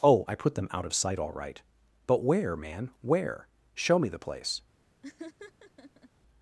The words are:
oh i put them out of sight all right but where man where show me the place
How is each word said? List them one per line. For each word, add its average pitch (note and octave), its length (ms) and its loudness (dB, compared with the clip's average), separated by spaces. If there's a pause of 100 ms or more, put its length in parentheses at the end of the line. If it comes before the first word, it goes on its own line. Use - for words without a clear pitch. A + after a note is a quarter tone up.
oh C#3 260 8
i G#2 80 -6
put - 180 0
them G2 160 -4
out F2+ 140 -4
of F2+ 100 -6
sight F#2 240 -2
all D#2 140 -4
right D2 280 -10 (460)
but B2 160 4
where C#3 320 2
man D#2+ 360 -8 (100)
where D3 480 -2 (240)
show - 260 2
me C3+ 120 2
the E2 80 -10
place - 420 -8 (1800)